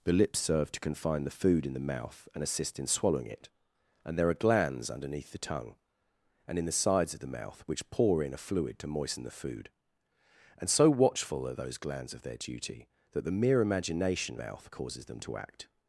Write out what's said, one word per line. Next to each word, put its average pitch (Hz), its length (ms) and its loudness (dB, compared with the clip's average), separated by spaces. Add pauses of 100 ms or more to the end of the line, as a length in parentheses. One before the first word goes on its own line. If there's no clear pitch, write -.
The 87 100 4
lips 95 260 4
serve 78 320 2
to - 80 -8
confine 76 460 -2
the 69 120 -6
food 85 280 4
in 67 80 -4
the 69 180 -4
mouth, 60 420 -10
and 76 100 -4
assist - 360 -4
in 67 80 -4
swallowing 69 400 2
it, - 220 -14 (540)
and 82 140 -4
there 85 120 4
are 82 120 0
glands 78 480 2
underneath 69 420 -6
the - 60 -12
tongue, 60 380 -6 (720)
and 87 100 -2
in 85 80 0
the 85 60 -2
sides 92 420 4
of - 60 -12
the 65 160 -8
mouth, 52 320 -10
which - 240 -4
pour 92 320 4
in 67 100 -4
a 69 40 -8
fluid 71 420 -2
to - 80 -8
moisten 73 360 -4
the 62 140 -12
food. 58 320 -8 (880)
And 92 140 -2
so 156 180 8
watchful 120 580 2
are 64 60 -6
those 64 240 -8
glands 67 380 -6
of 60 80 -16
their 58 140 -8
duty, 58 500 -10 (240)
that - 140 -2
the 92 140 0
mere 127 220 4
imagination 90 800 0
mouth 53 280 -12
causes 62 380 -8
them 57 140 -12
to 58 160 -6
act. - 300 -12 (220)